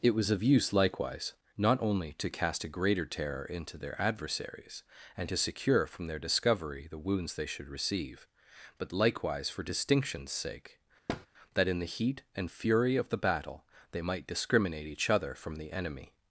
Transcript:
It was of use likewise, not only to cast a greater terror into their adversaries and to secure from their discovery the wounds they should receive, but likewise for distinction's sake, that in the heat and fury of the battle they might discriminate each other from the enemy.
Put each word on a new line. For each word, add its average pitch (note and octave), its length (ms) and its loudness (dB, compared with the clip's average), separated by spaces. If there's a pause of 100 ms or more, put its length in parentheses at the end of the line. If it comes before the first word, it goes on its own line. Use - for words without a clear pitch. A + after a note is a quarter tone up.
It A#2 140 4
was G#2+ 160 2
of F#2+ 100 4
use B2 320 4
likewise, F#2 600 2 (240)
not A2 220 4
only G2 340 0
to - 180 -4
cast - 320 -2
a E2 60 -8
greater F2+ 360 2
terror C#2+ 400 -4
into E2+ 320 -8
their C#2+ 240 -6
adversaries - 800 -4 (340)
and F2+ 140 -4
to F#2 80 0
secure F#2 480 2
from E2+ 220 -8
their D#2+ 100 -4
discovery D#2 720 0
the D#2+ 80 -10
wounds F2 380 0
they D#2 100 -2
should C#2+ 240 -8
receive, C#2+ 560 -4 (540)
but F#2 140 -4
likewise E2+ 560 2
for - 120 -6
distinction's - 720 0
sake, - 480 -8 (760)
that F#2 120 4
in F2+ 120 2
the F2 60 -2
heat B2 360 -2 (140)
and F#2 160 -2
fury A#2+ 460 2
of B2 120 0
the A2 80 0
battle D#2 460 -2 (300)
they F2 80 -2
might F2 260 -4
discriminate E2+ 580 2
each D2+ 240 -4
other F2 240 2
from D#2+ 220 -8
the D#2 160 -8
enemy. E2+ 420 -6 (180)